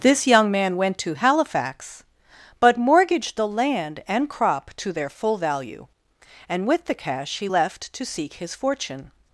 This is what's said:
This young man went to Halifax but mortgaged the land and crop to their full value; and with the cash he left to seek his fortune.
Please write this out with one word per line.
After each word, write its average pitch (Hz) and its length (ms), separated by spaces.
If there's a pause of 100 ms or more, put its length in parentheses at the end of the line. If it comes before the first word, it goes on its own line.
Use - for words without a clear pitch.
This 269 240
young 220 240
man 196 280
went 190 220
to 170 140
Halifax 160 880 (560)
but 240 180
mortgaged 311 600
the 214 100
land 208 600
and 247 200
crop 180 500
to - 140
their 151 180
full 220 280
value; 139 500 (640)
and 185 160
with 320 200
the 285 100
cash 139 420
he 202 100
left 185 480
to 262 120
seek - 280
his - 220
fortune. 151 560 (220)